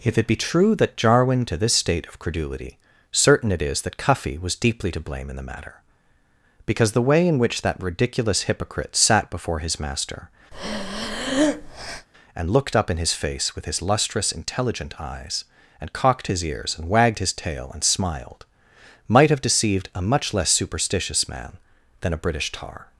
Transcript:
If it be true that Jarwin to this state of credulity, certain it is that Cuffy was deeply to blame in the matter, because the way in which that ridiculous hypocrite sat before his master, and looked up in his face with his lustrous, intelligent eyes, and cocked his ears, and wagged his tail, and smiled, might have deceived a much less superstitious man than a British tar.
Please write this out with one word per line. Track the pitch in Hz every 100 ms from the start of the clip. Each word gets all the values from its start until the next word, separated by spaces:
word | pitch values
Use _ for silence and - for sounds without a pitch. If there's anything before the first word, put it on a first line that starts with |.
If | 113 113
it | 110
be |
true | 107 - 165 208
that | 214 117 -
Jarwin | 113 120 127 127 120
to | 82
this | 113
state | - - 85 -
of | -
credulity, | - 82 73 65 64 - _ _ _
certain | - - 143 110
it | 87
is | 73 67
that | 90 -
Cuffy | - 131 - 71
was | 90
deeply | - 120 113 92
to | 80
blame | 73 67 69
in |
the | 67
matter, | 64 - - - _ _ _ _ _ _ _ _ -
because | 110 110
the | 123
way | 123 156 180
in | 143
which | 117 -
that | 98 -
ridiculous | 92 85 120 - 110 92
hypocrite | - 104 85 - -
sat | - - 107 -
before | 85 - 80
his | 82 -
master, | 76 71 - - - _ - - - 208 202 208 226 233 254 269 302 - - - - - _ - -
and | - 85
looked | 123 -
up | 117 -
in | 85
his | 82
face | - 76 69 -
with | -
his | 85 80
lustrous, | 87 107 - 107 95
intelligent | - - - 123 - 76 -
eyes, | 71 67 - - - _ _ _
and | -
cocked | - 131 123
his | - 92
ears, | 82 62 - -
and | 80
wagged | 110 120 107
his | 117
tail, | - 90 69 65
and | -
smiled, | - - 92 73 - - - _ _ _ - - -
might | 120 151
have | 135
deceived | 120 - 110 98 -
a | 92
much | 92 143 -
less | 101 85
superstitious | - 98 80 - 95 - - -
man | 64 58 - _ _ _ _
than | 92
a | 78
British | 87 73 -
tar. | - - - -